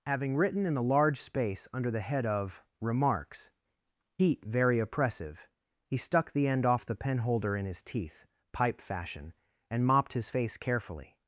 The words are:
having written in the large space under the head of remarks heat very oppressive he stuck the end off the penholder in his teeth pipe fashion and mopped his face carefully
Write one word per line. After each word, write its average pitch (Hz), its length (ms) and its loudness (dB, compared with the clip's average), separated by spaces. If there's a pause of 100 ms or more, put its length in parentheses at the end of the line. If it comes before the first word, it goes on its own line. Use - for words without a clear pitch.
having 135 280 0
written 196 300 2
in 165 80 0
the 135 80 2
large 139 380 4
space 110 520 -4
under 123 200 -2
the 110 100 -2
head 120 240 -2
of 101 380 -2 (160)
remarks 117 720 -2 (680)
heat 180 260 2
very 123 360 2
oppressive 107 680 -4 (400)
he 135 100 -2
stuck - 340 0
the 143 160 2
end 131 180 2
off 123 200 2
the 107 100 -2
penholder 117 600 0
in 101 100 -2
his 95 180 -6
teeth - 420 -6 (260)
pipe - 300 0
fashion 87 520 -10 (360)
and 120 160 0
mopped 135 280 2
his 120 160 -4
face 120 280 -2
carefully 95 600 -6 (100)